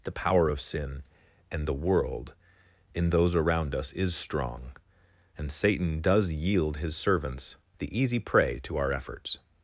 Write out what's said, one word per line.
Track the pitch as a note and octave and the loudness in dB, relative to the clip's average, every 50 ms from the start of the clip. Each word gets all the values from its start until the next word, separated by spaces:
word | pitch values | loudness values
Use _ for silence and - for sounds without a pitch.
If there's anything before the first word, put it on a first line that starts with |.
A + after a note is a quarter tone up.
| _ | _
The | - | -8
power | - - - E2+ F#2 F2+ E2 | -8 -2 0 4 4 6 6
of | D#2 D2 C#2 | 4 2 -2
sin, | - - - D#2 D2 C2+ C2+ C2+ - _ _ _ _ _ _ _ _ _ | -4 -4 -4 -4 -6 -6 -8 -10 -12 _ _ _ _ _ _ _ _ _
and | - D#2+ D2+ | -6 -4 -2
the | D2 C#2 | -2 -2
world, | C#2 D#2 F#2 F#2+ E2+ C2 C2 B1+ A1+ B1 - - _ _ _ _ _ _ _ _ _ _ _ - | -2 0 2 2 2 2 0 -4 -8 -8 -12 -16 _ _ _ _ _ _ _ _ _ _ _ -4
in | E2+ F2 E2+ | 0 0 4
those | E2+ E2 F2 F2 F2 | 4 4 4 4 4
around | E2+ D#2 E2 E2 E2 D#2+ C#2+ C#2+ | 2 2 2 2 2 0 -2 -4
us | C2+ C#2 - - | -4 -4 -4 -4
is | - F#2+ F2+ F2 | -2 -2 0 0
strong, | - - - - D2+ C2 A#1+ A#1+ A1+ B1+ B1 - - _ _ _ _ _ _ _ _ _ _ _ | -2 -2 -2 -2 -2 -2 -2 -6 -8 -12 -14 -16 -18 _ _ _ _ _ _ _ _ _ _ _
and | - D2+ C#2+ | -8 -6 -4
Satan | - - - G2+ G2 C#2+ F2+ E2 D#2 D#2+ | -2 2 2 2 2 2 0 -2 -2 0
does | D#2+ F#2 F#2+ A2 G2+ F2 | 2 4 4 4 2 2
yield | D#2+ D2+ D#2+ F#2 G#2 F#2 D#2 D#2 D2 | -2 -2 0 2 2 2 2 0 -2
his | D2 E2 D#2 D#2 | -4 -4 -2 -2
servants | - - G2+ F#2+ E2 C#2+ C#2 C2 C2 - - - _ _ _ _ _ | 0 2 2 2 0 0 -4 -6 -6 -6 -8 -8 _ _ _ _ _
the | - - - | -8 -4 -2
easy | A2+ C3+ A#2+ A#2+ A#2 | 0 0 0 0 -4
prey | G2 - - A2 D#2 B1+ A#1 A#1 - | -4 4 4 4 4 4 -2 -6 -6
to | - F2 | -4 -2
our | D2 C#2 C2+ | -2 0 0
efforts. | C#2 C2 B1 - - - _ - - - _ _ _ _ | -2 -4 -6 -10 -14 -12 _ -10 -10 -10 _ _ _ _